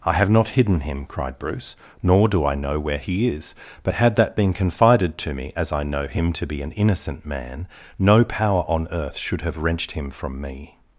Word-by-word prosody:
"I 85 - +2
have 100 +4 +3
not 110 0 +5
hidden 110 -8 +3
him," 70 -2 -7
cried - - -7
Bruce; - - -6 0.3
"nor 95 +4 +5
do 95 -7 +1
I 70 -1 +1
know 70 +1 -3
where 75 -1 -2
he 95 +9 -1
is; 75 -5 -4 0.3
but - - 0
had 120 -2 +3
that - - +3
been 100 -4 +2
confided 95 -1 +4
to 75 - -2
me, 65 -1 -8
as - - -2
I 75 -1 -1
know 70 -1 -3
him 85 0 -1
to - - -4
be 70 -1 -6
an 75 +3 -7
innocent 105 -2 0
man, 65 +9 -8 0.3
no 105 +4 +7
power 100 -6 0
on 80 0 -1
earth 85 -5 -5
should - - -3
have - - -5
wrenched 85 +1 -1
him 70 -3 -6
from 65 0 -8
me!" 70 +2 -12
85 Hz, 220 wpm, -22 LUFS, 75-100 Hz, 0.3 s, no